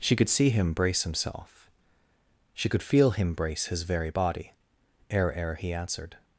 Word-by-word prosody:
She 125 - +4
could 110 - +3
see 140 +5 +6
him 95 -9 +1
brace 90 +1 +2
himself. 85 -4 -6 0.9
She - - -1
could - - 0
feel 140 -2 +5
him 95 -6 -2
brace 80 -1 -2
his 85 -1 -4
very 85 -2 -3
body 90 +1 -3 0.6
ere 95 -4 +1
ere 85 -2 -5
he 85 +1 -6
answered. 85 +2 -6
90 Hz, 170 wpm, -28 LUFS, 85-100 Hz, 0.9 s, see